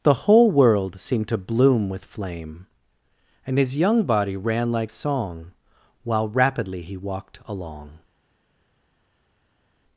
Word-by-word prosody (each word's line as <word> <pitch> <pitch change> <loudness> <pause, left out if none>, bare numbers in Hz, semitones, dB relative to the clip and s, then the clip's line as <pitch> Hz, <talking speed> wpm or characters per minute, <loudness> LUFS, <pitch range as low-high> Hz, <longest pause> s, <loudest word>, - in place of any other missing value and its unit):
The 140 -5 +3
whole 225 +2 +8
world 105 - +3
seemed 110 +2 -3
to 115 - -1
bloom 115 +2 +2
with 95 +1 -8
flame, 85 -4 -10 0.8
And 130 +1 -1
his 135 0 0
young 215 +8 +3
body 105 - 0
ran 115 +4 -2
like 115 -2 -3
song 105 - -4 0.5
While 110 -2 -1
rapidly 115 -7 0
he 95 +3 -11
walked 95 +1 -9
along. 80 -7 -11
110 Hz, 120 wpm, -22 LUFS, 95-130 Hz, 0.8 s, whole